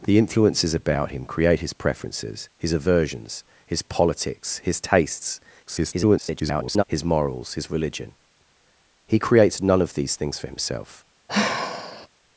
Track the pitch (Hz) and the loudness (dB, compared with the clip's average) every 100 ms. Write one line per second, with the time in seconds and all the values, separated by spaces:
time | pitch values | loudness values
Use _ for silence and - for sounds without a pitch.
0 | - 104 113 113 107 - 85 80 - 71 | 6 4 4 4 4 4 0 0 0 -2
1 | 73 67 64 - 82 82 73 - 76 - | -2 -6 -8 0 2 2 -2 -4 -4 -4
2 | 57 - 53 53 - _ 82 80 78 87 | -8 -10 -10 -12 -16 _ -2 0 2 2
3 | 73 64 55 - _ _ _ 85 - - | 2 -6 -12 -16 _ _ _ -8 -4 2
4 | 85 73 - - - - - 85 - 95 | 2 2 -6 -8 -10 -6 -4 -4 4 4
5 | 73 - - - _ - - - 80 92 | 4 -6 -10 -12 _ -20 -10 -4 -2 2
6 | 107 98 - 78 78 73 64 104 101 82 | 4 2 0 -4 -2 -2 -2 -2 0 -2
7 | 82 80 73 64 58 - 71 80 78 - | 0 0 0 -4 -8 -10 -6 -4 -4 -6
8 | 55 _ _ _ _ _ _ _ _ _ | -14 _ _ _ _ _ _ _ _ _
9 | _ 110 - 117 104 - 98 92 85 - | _ 0 6 6 6 4 4 4 2 -2
10 | 69 - 73 - 62 69 - 62 - - | -4 -4 -6 -6 -10 -8 -6 -6 -10 -20
11 | _ _ _ - - - - - - - | _ _ _ -2 0 -2 -6 -10 -14 -16
12 | - _ _ | -20 _ _